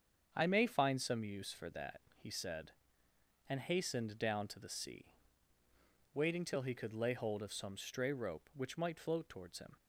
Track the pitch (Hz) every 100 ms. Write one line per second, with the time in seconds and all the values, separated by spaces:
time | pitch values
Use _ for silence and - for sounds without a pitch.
0 | _ _ _ - 170 196 233 - 135 135
1 | - 120 107 101 95 - 85 73 71 -
2 | _ - 104 - 92 80 78 - _ _
3 | _ _ _ _ - 139 - 180 180 123
4 | 113 107 113 104 98 101 98 - - 52
5 | - - _ _ _ _ _ _ _ _
6 | _ 143 160 170 170 139 131 123 113 110
7 | 120 123 113 104 104 - 104 98 - -
8 | 127 139 107 78 - 139 131 - 170 156
9 | - 165 160 95 87 - - -